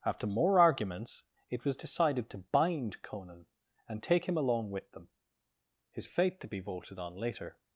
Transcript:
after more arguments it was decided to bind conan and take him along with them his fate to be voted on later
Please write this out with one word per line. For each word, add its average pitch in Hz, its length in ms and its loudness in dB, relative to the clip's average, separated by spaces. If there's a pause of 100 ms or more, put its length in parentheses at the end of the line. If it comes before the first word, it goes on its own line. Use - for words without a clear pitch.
after - 220 -2
more 139 340 4
arguments 110 640 2 (260)
it 127 120 -2
was 139 140 0
decided 135 520 0
to 107 100 -8
bind 139 640 0
conan 90 420 -10 (420)
and 107 140 -4
take 175 260 2
him 180 100 0
along 117 340 2
with 98 200 -6
them 90 180 -16 (840)
his - 160 -6
fate 185 340 0
to - 60 -10
be 101 120 -6
voted 92 380 -8
on 87 180 -8
later 98 440 -6 (160)